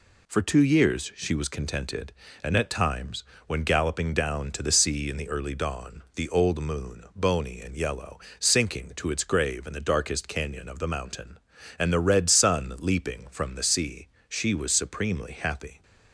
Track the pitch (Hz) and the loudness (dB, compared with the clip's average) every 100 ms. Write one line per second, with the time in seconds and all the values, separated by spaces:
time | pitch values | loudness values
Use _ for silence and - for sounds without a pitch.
0 | _ _ _ 107 101 147 139 156 98 64 | _ _ _ 0 4 6 6 6 4 2
1 | - - - 78 73 - 71 73 64 - | -6 -8 -2 -2 -2 -4 -4 -4 -4 -6
2 | - - - - 71 101 - - 82 62 | -8 -16 -20 -8 0 2 2 0 0 0
3 | 69 - - - - 78 78 78 80 80 | -6 -10 -14 -20 -4 -2 2 4 4 0
4 | 82 78 76 73 71 73 76 - 82 73 | 0 0 0 -2 -4 -4 2 4 4 0
5 | 71 71 71 73 71 69 76 64 64 - | -4 -6 -4 -4 -4 -4 -4 -4 -12 -16
6 | - - 78 90 90 78 76 73 62 60 | -12 -6 0 4 4 2 -2 -4 -6 -12
7 | - 98 95 87 65 62 62 71 78 67 | -18 -2 2 2 -2 -8 -10 -4 -4 -4
8 | 69 - - - - 123 107 - 71 - | -10 -16 -20 -2 2 4 2 -4 -8 -6
9 | 85 73 - 92 73 62 - 73 78 76 | -4 -2 0 2 0 -4 -8 -6 0 0
10 | - 69 - 80 73 65 62 67 82 76 | 0 -6 -4 -6 -4 -6 -12 -6 -4 -4
11 | 64 - - - _ - - - 87 85 | -6 -12 -14 -18 _ -20 -20 -2 2 4
12 | 87 98 85 - 107 80 65 62 87 95 | 6 4 6 6 6 2 -2 -4 0 0
13 | - 60 - - 67 65 - - 73 - | 0 -10 -14 -6 -6 -2 0 2 0 -8
14 | - _ _ - 117 87 65 - 71 - | -20 _ _ -2 0 0 2 0 0 -4
15 | 107 80 58 67 80 73 - - _ _ | -2 -2 -6 -6 -6 -4 -10 -16 _ _
16 | _ | _